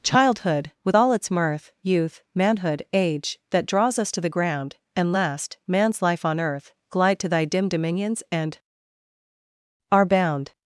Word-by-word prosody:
Childhood, 205 - +3
with 190 +2 +4
all 245 +4 +7
its 215 -3 -1
mirth, 160 -4 -2
Youth, 175 -4 -1
Manhood, 185 -5 0
Age, 165 -6 0
that 185 -3 +1
draws 230 +5 +2
us 210 -3 -1
to 190 - -3
the 175 - -1
ground, 150 -5 -2 0.2
And 175 -1 +1
last, 170 -7 -2
Man's 215 +3 +1
Life 175 -2 +1
on 160 0 0
earth, 145 -3 -4 0.2
Glide 185 +1 +3
to 185 - -3
thy 165 -2 +2
dim 185 +5 0
dominions, 180 +6 -2
and 160 -2 -3 1.3
are 200 0 +7
bound. 165 -7 +1
180 Hz, 155 wpm, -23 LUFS, 160-195 Hz, 1.3 s, all